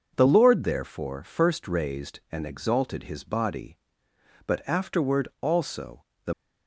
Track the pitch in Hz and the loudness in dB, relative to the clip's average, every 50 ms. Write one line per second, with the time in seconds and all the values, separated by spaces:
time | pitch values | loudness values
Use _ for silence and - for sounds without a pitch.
0 | _ _ _ - 127 135 151 208 240 254 247 180 - 87 73 67 67 - - - | _ _ _ 4 6 6 8 8 8 8 6 4 2 -2 -2 -2 -4 -6 -8 -8
1 | 76 67 69 69 80 - - - 165 175 160 - - - 87 85 78 69 69 69 | -6 -6 -6 -10 -12 -10 0 2 2 2 2 -2 -4 -2 -2 0 0 -2 -4 -6
2 | 71 - - - _ _ - 80 78 73 71 - - 110 113 127 131 - - 69 | -8 -10 -14 -20 _ _ -8 -6 -6 -6 -8 -6 -2 0 0 0 0 -2 -6 -10
3 | 62 - 80 69 - - 107 113 113 104 80 65 55 - - _ _ _ _ _ | -8 -10 -12 -12 -8 -6 -4 -2 -2 -4 -4 -6 -12 -12 -18 _ _ _ _ _
4 | _ _ _ _ _ _ _ _ _ - 175 - - - 151 185 190 - - 180 | _ _ _ _ _ _ _ _ _ -4 -4 -4 -2 -4 -4 -4 -4 -2 -2 -2
5 | 143 131 135 139 131 - _ _ - 147 170 175 156 - - - 67 62 58 - | 0 0 0 -2 -2 -4 _ _ -2 0 0 0 -2 -4 -8 -10 -10 -10 -14 -18
6 | _ _ _ _ _ - 85 _ _ _ _ _ _ | _ _ _ _ _ -6 -6 _ _ _ _ _ _